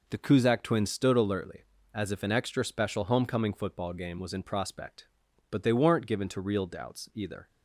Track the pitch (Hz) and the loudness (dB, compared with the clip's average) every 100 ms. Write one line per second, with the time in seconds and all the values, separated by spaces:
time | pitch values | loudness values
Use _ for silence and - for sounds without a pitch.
0 | _ 107 - 143 123 117 - 110 104 - | _ -8 4 6 6 2 0 0 0 2
1 | 131 123 104 95 - - _ _ _ 110 | 4 4 2 -2 -6 -16 _ _ _ -6
2 | 101 101 101 113 - - 117 - 107 107 | -4 -2 0 0 0 -4 -2 0 -2 0
3 | 101 123 123 120 107 98 98 - 87 90 | 2 2 2 0 0 -2 -6 -4 -8 -6
4 | 87 87 92 95 - 101 92 - - - | -8 -8 -6 -8 -4 -4 -4 -8 -14 -16
5 | _ _ _ _ _ 107 117 120 156 160 | _ _ _ _ _ -2 2 4 4 4
6 | 110 104 98 - 95 101 92 85 60 - | 0 -2 -2 -4 -2 -2 -2 -8 -12 -14
7 | - 113 92 - - _ | -12 -8 -8 -8 -16 _